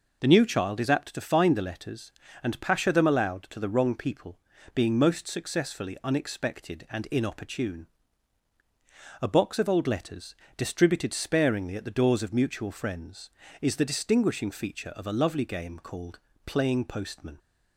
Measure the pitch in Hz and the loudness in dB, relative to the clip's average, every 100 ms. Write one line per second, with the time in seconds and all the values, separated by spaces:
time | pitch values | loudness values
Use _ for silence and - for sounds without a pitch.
0 | _ _ 131 190 233 127 95 104 123 143 | _ _ 8 8 8 2 -2 -2 0 0
1 | - - - 156 180 113 92 85 - 110 | 0 -12 2 4 6 4 0 -8 -12 -12
2 | - _ - - 113 110 - 185 - 165 | -16 _ -20 -6 -6 -4 -2 0 2 4
3 | 160 139 101 92 - 110 104 113 127 110 | 4 2 0 -4 -12 -6 -2 2 2 0
4 | 135 110 90 - _ _ - - 113 113 | -6 -8 -14 -18 _ _ -6 0 2 6
5 | 151 170 - - - 170 135 - 95 92 | 4 2 -8 -10 -4 -6 -6 -8 -10 -8
6 | 131 139 - - 127 - - 85 - 110 | -4 -4 -4 -6 -6 -6 -12 -12 -10 -10
7 | 107 139 113 - - - 113 82 82 _ | -4 -2 -2 -6 -12 -4 -4 -6 -14 _
8 | _ _ _ _ _ _ _ _ _ - | _ _ _ _ _ _ _ _ _ -20
9 | - - 113 160 196 - 202 185 139 104 | -20 -8 2 4 2 -2 2 2 0 -4
10 | - 90 - - - - - - 175 175 | -6 -16 -16 -20 -20 -8 -6 4 4 4
11 | 120 - - 160 147 104 90 101 120 110 | -2 -6 0 2 4 2 -4 -6 -4 2
12 | 127 120 104 117 135 - 104 - 107 87 | 4 4 0 0 0 -2 -8 -4 -6 -6
13 | 82 92 - _ - - 143 - 143 - | -10 -16 -20 _ -20 -4 -2 0 -2 -2
14 | - 226 202 - 107 - 101 - - - | 2 2 2 -2 -6 -4 -8 -8 -12 -10
15 | 95 107 165 160 117 92 85 85 - 90 | -4 0 0 0 -4 -6 -8 -12 -12 -10
16 | 87 - _ _ - 139 135 127 120 107 | -10 -14 _ _ -4 0 2 0 -2 -6
17 | 95 - 80 71 _ _ _ | -8 -10 -16 -16 _ _ _